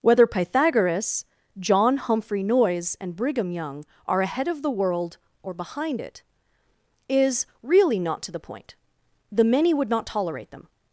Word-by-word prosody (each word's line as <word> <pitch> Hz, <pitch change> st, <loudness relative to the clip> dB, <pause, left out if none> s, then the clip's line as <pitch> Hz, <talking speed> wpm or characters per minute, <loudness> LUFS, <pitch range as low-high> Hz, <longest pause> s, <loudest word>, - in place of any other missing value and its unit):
Whether 235 Hz, +1 st, +8 dB
Pythagoras, 205 Hz, -, +1 dB, 0.3 s
John 205 Hz, +7 st, +4 dB
Humphrey 220 Hz, -5 st, -2 dB
Noyes 195 Hz, -6 st, +1 dB
and 180 Hz, -3 st, -8 dB
Brigham 235 Hz, -, -2 dB
Young 150 Hz, -4 st, -8 dB, 0.2 s
are 185 Hz, +1 st, +1 dB
ahead 240 Hz, -, -3 dB
of 340 Hz, -4 st, -3 dB
the 300 Hz, -1 st, -1 dB
world 180 Hz, -6 st, -2 dB, 0.3 s
or 190 Hz, -, -8 dB
behind 245 Hz, -, -6 dB
it -, -, -12 dB, 0.9 s
is 270 Hz, -1 st, +2 dB, 0.2 s
really 335 Hz, -, +5 dB
not 165 Hz, -3 st, -4 dB
to -, -, -7 dB
the -, -, -7 dB
point -, -, -16 dB, 0.6 s
the 225 Hz, +2 st, +4 dB
many 300 Hz, +8 st, +4 dB
would 280 Hz, -5 st, -1 dB
not 225 Hz, -1 st, -1 dB
tolerate 195 Hz, -7 st, -5 dB
them. -, -, -19 dB
220 Hz, 155 wpm, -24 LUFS, 180-265 Hz, 0.9 s, Whether